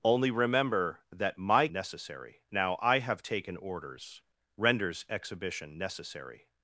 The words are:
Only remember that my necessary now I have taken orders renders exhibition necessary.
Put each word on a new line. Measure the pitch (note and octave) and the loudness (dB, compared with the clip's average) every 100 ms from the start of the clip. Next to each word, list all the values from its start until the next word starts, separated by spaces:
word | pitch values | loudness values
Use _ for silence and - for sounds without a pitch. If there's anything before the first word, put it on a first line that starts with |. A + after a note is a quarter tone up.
Only | A2+ B2 C3 | 6 6 4
remember | A#2 A#2+ B2+ C3+ G#2 F2 - _ | 4 4 4 4 2 0 -4 _
that | F2+ G2 - | -4 -4 -2
my | F#2+ A2+ D#3 | 4 4 4
necessary | F#2+ F#2+ - - C#2 A#1+ - _ | -2 -6 -10 -12 -12 -14 -18 _
now | G2 F#2 F#2 | 0 0 2
I | A#2 C3 | 2 2
have | A#2+ G2 | 2 -4
taken | - G#2+ F#2 F2+ | -2 -4 -4 -10
orders | F#2+ F2 C#2+ C2 - - _ _ _ - | -8 -8 -8 -14 -16 -18 _ _ _ 2
renders | A2+ A#2+ F#2+ E2 - | 2 4 0 -4 -6
exhibition | G#2+ - F#2 F#2 - D2+ D#2 | -6 -6 -6 -6 -6 -10 -6
necessary. | F#2+ - - D2+ C2 A#1 _ _ | -6 -6 -10 -12 -12 -16 _ _